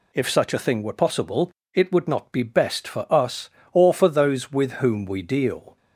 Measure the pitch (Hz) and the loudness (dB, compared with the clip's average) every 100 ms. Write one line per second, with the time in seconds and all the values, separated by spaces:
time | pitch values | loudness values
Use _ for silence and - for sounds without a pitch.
0 | _ - 127 - - 123 - 117 104 - | _ -4 0 0 0 -2 -2 -2 -4 -2
1 | - - 90 107 175 _ _ - 185 180 | -2 0 -4 -4 -4 _ _ -2 0 0
2 | 170 127 _ 135 117 - 139 - - 117 | 0 -6 _ -6 0 0 0 -4 -8 -10
3 | - 160 127 - - _ _ 180 180 - | 0 0 0 -6 -16 _ _ 4 4 6
4 | 185 147 143 135 - 139 135 - 127 107 | 2 4 2 0 -4 -2 -2 0 0 0
5 | 95 95 87 139 127 78 - _ _ | -4 -8 -4 -2 -2 -4 -14 _ _